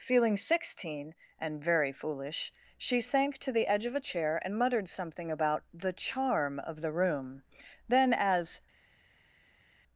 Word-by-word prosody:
Feeling 240 -4 +3
sixteen 160 - +3 0.2
and 155 -2 -6
very 160 -4 +2
foolish, 140 +2 -4 0.2
she 245 -1 +1
sank 275 +3 +2
to 270 - -3
the 230 -2 +1
edge 205 +3 +1
of 240 - -4
a 285 - -1
chair 170 - -2
and 195 +3 -4
muttered 240 -4 +1
something 170 -2 -2
about 155 -1 -1
the 185 +2 -4
charm 165 - -1
of 155 +2 -9
the 160 -1 -3
room. 140 -6 -2 0.4
Then, 255 +1 +5
as 185 -7 +2
175 Hz, 145 wpm, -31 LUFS, 155-240 Hz, 0.4 s, Then